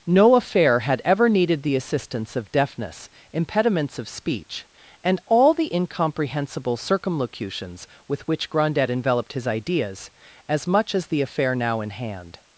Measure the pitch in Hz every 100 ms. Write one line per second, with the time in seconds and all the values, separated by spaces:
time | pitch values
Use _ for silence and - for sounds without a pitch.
0 | - 185 220 254 - 196 151 123 117 127
1 | - 196 233 202 170 160 147 131 - 143
2 | - 120 110 127 107 143 139 - 95 -
3 | - - _ 160 165 208 226 180 143 -
4 | 113 - - 113 - - - _ - _
5 | 185 185 - 226 277 320 320 175 180 -
6 | 160 151 143 147 143 - 127 120 - 190
7 | - 160 123 - 98 - 92 87 - -
8 | - 139 - 160 - 156 156 147 127 123
9 | 127 123 113 135 123 110 131 175 104 98
10 | - _ - - - 151 - 196 220 190
11 | - 151 135 - 131 127 120 113 107 98
12 | 117 95 85 - _